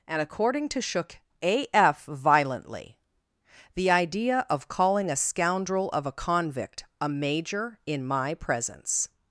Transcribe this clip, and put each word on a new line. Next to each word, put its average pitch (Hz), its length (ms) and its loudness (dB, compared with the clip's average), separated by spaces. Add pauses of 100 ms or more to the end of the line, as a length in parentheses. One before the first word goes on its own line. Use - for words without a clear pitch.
and 156 140 -2
according 247 480 -2
to 269 120 -4
shook - 360 -4 (260)
A 208 280 0
f 180 340 6
violently. 139 960 0 (760)
"The 185 160 2
idea 196 580 0
of 147 180 -2
calling 190 440 2
a 139 40 -2
scoundrel 185 720 0
of 143 180 -2
a 135 40 -4
convict 160 720 -2 (140)
a 147 80 -2
'major' 160 760 -4
in 143 180 -4
my 135 300 -2
presence." - 760 -4 (220)